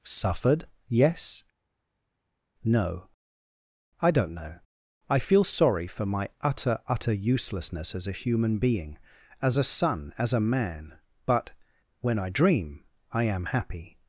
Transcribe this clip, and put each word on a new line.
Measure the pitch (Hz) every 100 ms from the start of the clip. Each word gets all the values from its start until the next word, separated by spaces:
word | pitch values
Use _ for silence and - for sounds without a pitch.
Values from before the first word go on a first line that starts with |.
"Suffered? | - - 101 - - 156 - _ _
Yes, | 113 147 165 - - _ _ _ _ _ _ _ _ _ _ _ _
no. | 110 117 87 85 - _ _ _ _ _ _ _ _ _
I | 170
don't | 143 85
know. | 85 80 80 _ _ _ _ _
I | 139
feel | - 196
sorry | 196 - 151 92 87
for | - 101
my | 101 98 _
utter | 143 135 127 113 -
utter | 120 -
uselessness | 104 104 131 - 95 - 82 80
as | 92 92
a | 92
human | 120 113 113 107
being, | 127 110 76 73 - - - -
as | 131 123
a |
son, | 131 - 165 92 73 -
as | 117
a | 123
man; | 110 127 101 78 78 - _ _ -
but, | 120 - - _ _ _ _
when | 123 110
I | 92
dream, | 95 185 139 78 73 _ _ _
I | 117
am | 113 95 90
happy." | 123 - 85 80 _